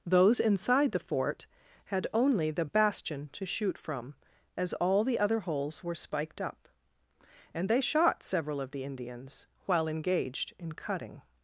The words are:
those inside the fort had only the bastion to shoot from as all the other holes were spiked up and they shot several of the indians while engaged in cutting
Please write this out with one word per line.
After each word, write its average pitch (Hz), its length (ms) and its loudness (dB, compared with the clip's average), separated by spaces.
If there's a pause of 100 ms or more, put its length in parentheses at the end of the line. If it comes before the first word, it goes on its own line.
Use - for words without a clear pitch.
those 185 340 6
inside 247 520 4
the 175 80 0
fort 135 460 -2 (400)
had 190 280 -2
only 226 380 2
the 156 140 0
bastion 156 720 0
to 190 120 -8
shoot - 320 -2
from 135 380 -6 (400)
as 180 180 -2
all 190 300 2
the 247 160 0
other 208 200 2
holes 151 440 -4
were 170 120 -4
spiked - 440 -6
up - 280 -8 (840)
and 180 160 -2
they 254 120 2
shot - 420 2
several 147 380 -2
of 131 100 -6
the 135 120 -6
indians 127 640 -10 (180)
while 160 220 2
engaged 156 680 -2
in 165 140 -8
cutting 131 500 -8 (220)